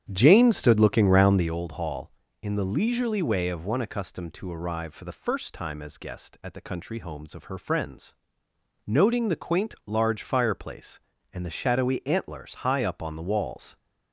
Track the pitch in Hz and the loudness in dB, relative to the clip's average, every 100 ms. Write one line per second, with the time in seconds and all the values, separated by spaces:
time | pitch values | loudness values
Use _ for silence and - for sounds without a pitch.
0 | - 95 127 214 247 - 127 107 104 - | -6 4 8 8 6 4 4 6 6 6
1 | 98 92 98 98 85 82 85 - 82 67 | 6 8 8 6 2 -2 -6 -6 -6 -6
2 | 67 _ _ _ 104 104 95 117 226 240 | -10 _ _ _ -4 -2 -2 0 0 -2
3 | 240 214 147 95 90 85 87 127 113 107 | -2 -2 0 0 0 -4 -4 -4 -4 -6
4 | 95 - 85 - 92 85 85 82 82 - | -8 -8 -10 -8 -8 -6 -6 -6 -8 -10
5 | 87 - - 269 - - 82 151 76 - | -14 -8 -6 -6 -8 -8 -8 -8 -10 -12
6 | 76 64 - _ 95 92 - 87 - 113 | -12 -12 -16 _ -16 -14 -8 -10 -8 -10
7 | 85 73 76 85 - 92 - 160 82 - | -8 -10 -12 -16 -12 -12 -4 -4 -4 -12
8 | - _ _ _ _ _ _ _ - 117 | -18 _ _ _ _ _ _ _ -2 2
9 | 214 240 226 175 - 170 220 - - 110 | 2 2 -2 -4 0 -2 -2 -8 -4 0
10 | 113 110 - 131 120 98 - 57 - - | 0 -2 -2 0 0 -2 -8 -12 -16 -18
11 | _ _ _ 92 87 - 127 123 127 131 | _ _ _ -8 -8 -4 -2 0 0 -2
12 | 135 175 - 71 - - 127 139 104 - | -2 -2 -2 -14 -14 -6 -2 0 -2 -4
13 | 80 78 87 107 71 - - - _ _ | -8 -6 -2 -2 -2 -8 -16 -20 _ _
14 | _ | _